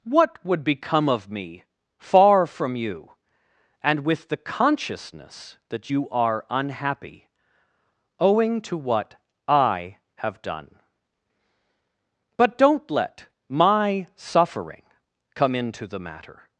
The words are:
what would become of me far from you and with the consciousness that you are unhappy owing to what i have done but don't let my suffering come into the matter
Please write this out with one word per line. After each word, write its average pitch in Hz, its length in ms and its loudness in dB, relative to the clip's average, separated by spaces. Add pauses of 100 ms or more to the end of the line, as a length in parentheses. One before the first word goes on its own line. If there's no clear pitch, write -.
what 311 400 0
would 175 200 -2
become 151 440 0
of 107 220 0
me 92 340 -10 (360)
far 190 480 6
from 127 300 -6
you 101 360 -8 (680)
and 147 220 0
with 156 240 -2
the 151 80 -4
consciousness - 1200 -6 (120)
that 117 220 -10
you 139 220 -2
are 117 400 -2
unhappy 139 800 -8 (920)
owing 220 420 2
to - 140 -10
what 120 400 -4 (320)
i 104 500 0 (180)
have 107 260 -8
done 78 340 -12 (1600)
but 240 220 2
don't 285 320 2
let - 380 -4 (200)
my 196 680 2
suffering 101 680 -2 (520)
come 131 220 0
into 117 320 -6
the 98 120 -10
matter 82 500 -16 (100)